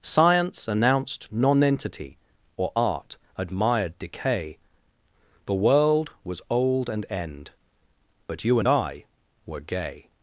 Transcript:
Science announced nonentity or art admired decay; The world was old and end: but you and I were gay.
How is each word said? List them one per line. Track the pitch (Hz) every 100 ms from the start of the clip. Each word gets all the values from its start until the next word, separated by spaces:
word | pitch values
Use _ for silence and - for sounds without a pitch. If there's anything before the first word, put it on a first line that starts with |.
Science | - - 170 180 180 - -
announced | 107 120 135 135 - -
nonentity | 110 131 143 143 139 95 - 69 67 _ _ _ -
or | 92
art | 117 117 76 - - _ -
admired | 90 95 110 117 90 -
decay; | - - 135 110 78 - _ _ _ _ _ _ _ _
The | -
world | 98 107 143 151 156 156 _
was | - 113 -
old | 120 131 131 120
and | 110 -
end: | 95 85 71 73 _ _ _ _ _ _ _ -
but | 82
you | 113 120
and | 107
I | 139 78 71 - _ _ _ -
were | 76
gay. | 76 92 78 69 _ _